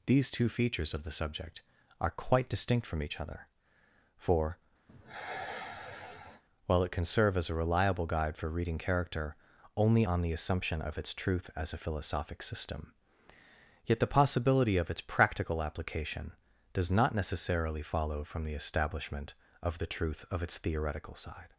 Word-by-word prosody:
These 135 +2 +5
two 120 -2 +2
features 105 -10 +1
of 75 -2 -6
the 80 - -9
subject 75 +1 -3 0.4
are - - 0
quite 130 0 +1
distinct 120 -1 +2
from 80 -3 -4
each 75 - -6
other, - - -10 0.7
for, 80 -1 +1 2.1
while 90 0 +4
it 90 - -2
can 90 -2 -2
serve 105 +2 +6
as 85 -2 +2
a 80 - -3
reliable 85 +2 +2
guide 80 0 -1
for 80 - -5
reading 85 0 -3
character 85 -4 -3 0.4
only 110 +2 +5
on 90 -5 +1
the 85 -1 -1
assumption 90 0 +1
of 75 +1 -7
its - - +1
truth 90 -1 -2
as - - -3
a - - -7
philosophic 75 -3 -3
system, - - -2 0.9
yet 115 -1 +3
the - - +4
possibility 135 -5 +5
of 85 -2 0
its - - -3
practical 80 -1 +2
application 80 0 -6 0.4
does 90 -2 +1
not 110 +5 +4
necessarily 85 -6 +1
follow 75 -1 -3
from 80 +1 -7
the 75 -1 -6
establishment 75 0 -1 0.3
of 85 -1 -3
the 85 - -4
truth 80 -1 -4
of 90 -2 -3
its 85 0 +3
theoretical 75 -2 -4
side. - - -5
85 Hz, 155 wpm, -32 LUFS, 80-95 Hz, 2.1 s, serve